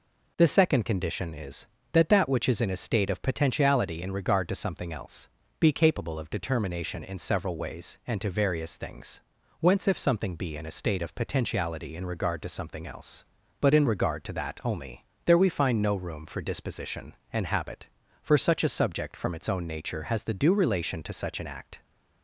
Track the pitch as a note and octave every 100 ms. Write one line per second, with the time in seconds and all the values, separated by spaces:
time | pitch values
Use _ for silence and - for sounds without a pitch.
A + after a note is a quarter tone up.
0 | _ _ _ - E3+ - F3+ C3 G#2+ G2
1 | E2+ - F2 D2+ C#2+ - - _ _ E3
2 | E3 G3+ D#3+ C3 - A2+ G#2+ F#2 - A2+
3 | F#2+ F#2 - - C#3 - C#3 C3+ F#2 E2
4 | F#2 G2 F#2 G2 F2 G2 G2 F2 F2 D2+
5 | A1 - - _ _ _ D#3+ - D#3+ -
6 | E2 D#2+ D#2 G2+ - B2+ G2 F2 E2 E2
7 | - G2 - G2 F#2 E2 D#2 E2 - -
8 | - G#2+ G#2 F2+ G2+ E2+ D#2+ - - -
9 | - - _ _ _ _ E3+ G3 - F3+
10 | D3+ A#2 G2+ E2+ F2 D2+ D#2 - B2 F#2+
11 | E2 - - C3 A#2+ G#2 E2+ E2 D2+ D#2+
12 | F2+ F2 F#2 E2 F2+ - E2 D#2+ D#2 -
13 | - - - _ _ _ C#3 D3+ C#3+ G#2
14 | E2 D#2 - E2+ C#2+ - B2 F#2+ C2+ -
15 | _ _ - E3+ F#3+ - C3+ A2+ G#2 G2+
16 | F2 D#2 D#2 - F2 - - - C#2+ -
17 | - - _ A#2 G2 G2 - - - _
18 | _ _ - D3+ - E3 D3+ - A#2 -
19 | D2+ - F2 E2 - F#2+ E2+ D#2+ - D#2+
20 | D2+ A2+ - G2 D3 G3+ D3+ F#2+ - E2
21 | - F#2+ E2+ - D#2+ C#2 - - _ _
22 | _ _